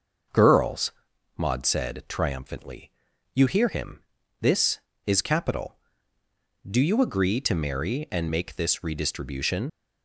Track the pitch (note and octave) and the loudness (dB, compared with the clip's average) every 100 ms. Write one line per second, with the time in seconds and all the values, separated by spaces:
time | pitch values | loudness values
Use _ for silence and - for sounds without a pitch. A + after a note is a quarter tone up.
0 | _ _ _ - A2+ A#2 A#1+ G#1 - _ | _ _ _ 6 8 8 4 -4 -6 _
1 | _ _ _ - D2+ C2 - D2 B1+ C2 | _ _ _ -4 -2 0 -2 -2 -4 -8
2 | - - D#2 C2 C2 C2 C#2 A#1+ - _ | -10 -2 -2 -2 -8 -12 -10 -16 -16 _
3 | _ _ _ - C3 G3 A#3 - G#1 - | _ _ _ 0 2 2 0 -2 -8 -14
4 | _ _ _ _ A#2 F3 - - _ _ | _ _ _ _ 0 2 0 -4 _ _
5 | - G2+ - D#3 - B2 - _ _ _ | -2 -2 0 -2 -2 -4 -8 _ _ _
6 | _ _ _ _ _ _ G2+ G#2+ D3+ A3+ | _ _ _ _ _ _ -4 0 2 2
7 | G#3+ G2 F#2 A2+ - E2+ D2 C2+ D#2+ C3 | 2 2 2 2 0 0 0 -2 -2 -4
8 | D3+ F2+ E2 D#2+ - - E2+ - E2 D#2 | -4 -2 0 -2 -4 -4 -4 -2 -4 -2
9 | D#2 - C#2 C2+ C2 F#2 C3+ _ _ _ | -4 -4 -8 -4 -4 -4 -6 _ _ _